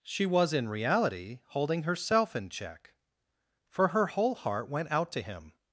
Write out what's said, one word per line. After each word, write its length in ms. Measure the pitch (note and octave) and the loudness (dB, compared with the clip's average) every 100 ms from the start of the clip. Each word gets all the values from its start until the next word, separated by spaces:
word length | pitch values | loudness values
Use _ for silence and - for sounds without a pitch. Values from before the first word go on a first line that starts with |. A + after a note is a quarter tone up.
She 220 | - - | -10 -2
was 260 | G3 F3+ E3+ | 2 4 4
in 160 | D3 A#2 | 2 0
reality 720 | G#2+ A#2 G3+ F#3 F#2 F#2 B2+ _ | -2 2 2 2 -2 -10 -12 _
holding 340 | C#3+ D3 E3 | -2 0 0
herself 520 | D#3 F3 - A3 A3 | -2 -4 2 2 2
in 140 | A#2 F#2+ | -4 -6
check, 460 | - F2+ E2 - _ _ _ _ _ _ _ _ | -10 -10 -12 -20 _ _ _ _ _ _ _ _
for 200 | - F#3 | 2 2
her 180 | F#3+ G3+ | 4 0
whole 260 | - A#3 | 2 0
heart 340 | B3 - G#2 A#2+ | 0 -2 -2 -2
went 240 | C#3+ C#3+ | -4 0
out 200 | D3+ E3 | -2 0
to 100 | C#3 | -4
him. 360 | G#2+ F2+ D#2+ _ _ | -6 -10 -12 _ _